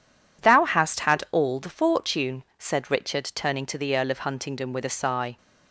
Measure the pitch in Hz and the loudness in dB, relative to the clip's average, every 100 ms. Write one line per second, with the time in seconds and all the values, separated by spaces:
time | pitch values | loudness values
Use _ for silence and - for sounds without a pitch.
0 | _ _ _ _ 220 254 330 170 160 - | _ _ _ _ 6 6 6 0 0 0
1 | - 151 - 170 139 131 160 - 330 330 | 2 0 2 0 2 -2 -8 0 2 2
2 | - 175 131 131 - _ - 143 127 143 | 0 -2 -2 -6 -14 _ -4 -4 0 -4
3 | - 143 139 - 147 139 135 143 139 131 | -2 -6 -6 -4 -4 -4 -6 -6 -2 0
4 | 131 131 143 135 - 135 127 127 127 - | 0 -2 -4 -6 -8 -6 -6 -4 -6 -4
5 | 139 127 123 120 _ _ _ | -2 -2 -6 -10 _ _ _